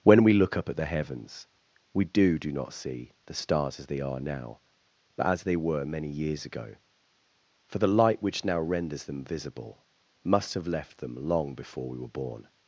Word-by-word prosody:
When 105 +2 +12
we 110 -1 +9
look 95 -2 +5
up - - -2
at - - -5
the 80 - -1
heavens, 75 -6 -5 0.5
we 100 +1 +3
do 90 -2 +5
do 75 - -4
not 70 -3 -5
see 60 -1 -8
the - - -14
stars 75 -3 0
as - - -13
they 70 - -4
are 65 -1 -4
now, 70 -4 -7 0.6
but - - 0
as 90 -2 +2
they 90 -2 +1
were 80 -4 0
many 75 +1 -5
years 75 0 -3
ago, - - -10 0.9
for - - -5
the 100 -1 +4
light 115 -1 +6
which 100 0 -1
now 85 -4 +1
renders 80 -3 -3
them 70 -1 -8
visible - - -9 0.4
must 100 -1 +2
have 90 -3 -4
left 80 -4 -4
them - - -9
long 75 -1 0
before 65 +1 -9
we 65 0 -9
were 60 - -11
born 65 -1 -7
75 Hz, 200 wpm, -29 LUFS, 70-90 Hz, 0.9 s, When